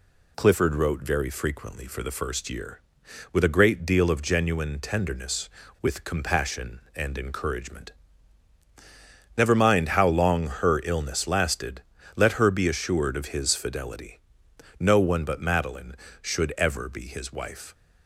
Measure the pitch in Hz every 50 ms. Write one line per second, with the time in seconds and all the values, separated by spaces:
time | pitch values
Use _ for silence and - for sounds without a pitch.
0 | _ _ _ _ _ _ _ - - 107 92 - 90 82 73 73 76 73 73 65
1 | 65 71 73 71 67 67 - - - 78 73 - - 52 50 - 62 64 - -
2 | 62 65 - - - 64 64 - - - 62 58 50 50 - _ _ _ _ _
3 | _ - - - - - - 90 85 85 73 90 104 110 - 87 85 85 92 90
4 | 87 85 82 71 73 - 90 85 85 82 82 80 78 76 73 71 - - - 110
5 | 101 76 65 64 64 67 - - - - - - - - _ _ - 78 - -
6 | - - - 80 69 - 90 78 67 - - - 62 60 58 60 _ - _ -
7 | 76 69 65 65 64 67 65 - - 76 65 62 60 58 60 62 - - - _
8 | - _ _ _ _ _ _ _ _ _ _ _ _ _ _ - - - - -
9 | - - - - _ _ - - 117 113 117 113 110 113 107 87 80 78 - 98
10 | 98 90 82 82 87 90 87 85 82 73 67 - - 90 78 76 - 85 85 82
11 | 73 69 - - - 80 87 98 92 82 - - - 62 62 - _ _ _ _
12 | - - - - 101 113 - - 117 104 98 98 92 85 78 - - - 92 80
13 | 73 69 67 71 69 - - 73 69 64 - - - 65 65 71 65 62 55 -
14 | - - - _ _ _ _ _ _ _ _ - - - - - 87 101 104 104
15 | 98 85 87 82 78 73 67 64 73 85 87 82 - - 65 65 62 62 62 -
16 | - - - - - - - - 82 76 - - 85 82 69 65 62 64 60 58
17 | 57 64 - 69 64 64 - 67 62 - - - - - - _ _ _ _ _
18 | _